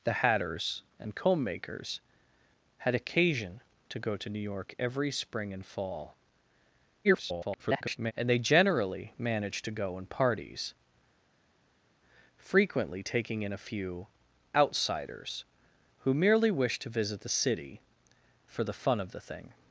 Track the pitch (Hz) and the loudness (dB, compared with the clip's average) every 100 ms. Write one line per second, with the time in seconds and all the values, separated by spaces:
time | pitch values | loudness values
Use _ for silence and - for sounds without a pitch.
0 | - 107 123 107 87 82 - - _ _ | -2 2 2 2 0 -4 -6 -8 _ _
1 | 110 - 185 175 110 87 - - - - | -10 0 2 4 0 -4 -8 -10 -10 -12
2 | _ _ _ _ _ _ _ _ 127 123 | _ _ _ _ _ _ _ _ 0 0
3 | - 170 175 135 95 104 _ _ _ 120 | 0 2 2 2 -4 -10 _ _ _ -6
4 | 110 101 - 104 104 98 92 - 123 127 | -4 -4 -4 -6 -4 -6 -8 -4 -4 0
5 | 143 131 - 113 101 95 95 - 95 82 | -2 -4 -6 -6 -6 -8 -8 -6 -4 -6
6 | 78 - _ _ _ _ _ _ _ _ | -10 -16 _ _ _ _ _ _ _ _
7 | 208 185 - 87 104 98 - 131 - - | 4 4 2 -4 -4 -4 -2 -2 -2 -4
8 | 113 - 120 123 117 151 202 151 95 92 | -4 -2 2 2 6 6 6 4 0 -2
9 | 101 - 117 110 101 - - 107 98 92 | -8 -4 0 0 -2 -4 -8 -4 -4 -4
10 | 90 - 131 101 64 - - - _ _ | -8 2 2 2 -6 -10 -10 -12 _ _
11 | _ _ _ _ _ _ _ _ _ _ | _ _ _ _ _ _ _ _ _ _
12 | _ - - _ - 190 202 131 85 92 | _ -20 -20 _ 4 4 6 2 0 -4
13 | - 123 110 110 101 98 - 107 92 87 | -2 -2 0 -4 -2 -4 -6 -4 -4 -6
14 | 98 _ _ _ _ 147 139 - - 78 | -10 _ _ _ _ 4 4 2 -2 -4
15 | 71 - - - - _ _ _ _ _ | -6 -10 -10 -12 -14 _ _ _ _ _
16 | 135 139 190 220 220 156 123 - 120 113 | 0 4 6 6 4 4 0 0 -4 -2
17 | 104 104 - - 135 98 69 98 _ _ | -2 -4 -4 0 2 0 -4 -14 _ _
18 | _ _ _ _ _ - 107 - - 113 | _ _ _ _ _ -4 -4 0 0 0
19 | 92 - - 82 82 - _ | -2 -8 -12 -12 -12 -20 _